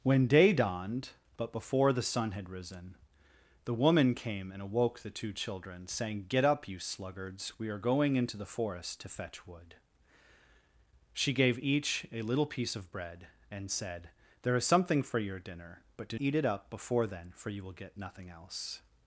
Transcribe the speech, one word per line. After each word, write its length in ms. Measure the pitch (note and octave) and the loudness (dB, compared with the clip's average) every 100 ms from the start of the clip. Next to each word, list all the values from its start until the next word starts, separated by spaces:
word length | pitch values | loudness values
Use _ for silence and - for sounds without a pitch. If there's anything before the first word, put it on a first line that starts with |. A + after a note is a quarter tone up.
When 220 | C3 C3+ | 6 6
day 260 | B2 D3 F#3+ | 8 8 8
dawned, 580 | D#3 G#2+ F2+ F#2+ B2 C3 - _ - | 6 2 0 -4 -6 -8 -18 _ -8
but 160 | A2+ | -6
before 400 | A2+ - C3+ C3+ | -6 -2 4 4
the 80 | B2 | 4
sun 300 | - B2 A2+ | 0 -2 -2
had 180 | F#2+ F#2 | -4 -8
risen, 460 | F#2 F2+ F#2 F2+ - _ _ _ _ _ _ | -10 -12 -14 -16 -18 _ _ _ _ _ _
the 80 | - | -4
woman 420 | A#2 D3 E3+ B2+ | 4 6 8 6
came 360 | A#2 A#2 G2+ F#2+ | 4 -4 -8 -8
and 80 | G2 | -10
awoke 420 | G2 A2+ A#2+ - | -2 2 2 0
the 100 | G#2+ | -12
two 200 | - A2 | -8 -8
children, 560 | G2 - F#2+ F#2+ F2+ F2+ | -6 -6 -8 -10 -14 -10
saying 380 | - A2+ G#2 F#2 | -6 -4 -6 0
"Get 160 | C3 | 4
up, 240 | C#3 D3 - | 4 2 -2
you 120 | F#2 | -10
sluggards! 760 | - - F#2+ F#2 F#2+ F#2+ - - | -8 -8 -10 -8 -10 -10 -12 -8
we 100 | A2 | -6
are 80 | G#2 | -2
going 380 | A#2+ C3+ D3 | 2 4 4
into 200 | C3 A#2+ | 2 0
the 120 | G#2 G2+ | -4 -8
forest 520 | - A2+ F2 - - | -4 -4 -4 -10 -12
to 80 | G2 | -12
fetch 360 | - E2+ - | -10 -10 -12
wood." 300 | - E2+ E2+ - _ _ _ _ _ _ _ _ _ _ _ _ _ | -18 -20 -20 -20 _ _ _ _ _ _ _ _ _ _ _ _ _
She 200 | - - | -4 -2
gave 300 | B2 B2+ A#2+ | 4 4 4
each 440 | C#3 C#3+ D3 - - | 0 0 0 -4 -6
a 120 | A2+ | -8
little 240 | A2 C3 D3 | -2 0 0
piece 280 | - - | -2 -4
of 160 | A2 F2+ | -6 -10
bread, 360 | G2 E2+ F2 F#2+ _ _ | -10 -10 -12 -20 _ _
and 180 | G2+ G2 | -10 -6
said, 400 | - G2+ F2 F2 _ _ _ | -6 -6 -10 -14 _ _ _
"There 140 | B2+ | 0
is 100 | B2 | 0
something 380 | - F3 F3+ D3 | 4 4 4 0
for 160 | B2+ A#2 | 0 -2
your 200 | G2+ F#2+ | -2 -8
dinner, 440 | F2+ F2 E2+ F2 _ - | -10 -14 -14 -20 _ -16
but 120 | A2 | -8
do 80 | A2+ | -2
eat 160 | C#3 | 0
it 120 | D3+ C3+ | 2 2
up 240 | G2+ - | -2 -6
before 360 | A2+ - A#2+ A2 | -12 0 2 2
then, 280 | F2+ F2 - | -4 -12 -10
for 140 | A2 | -8
you 120 | G2+ | -6
will 120 | F#2+ | -8
get 240 | F2+ F#2+ - | -12 -14 -10
nothing 320 | F#2+ - F2+ | -12 -12 -16
else." 500 | E2+ F2+ - - - _ _ | -16 -12 -10 -10 -12 _ _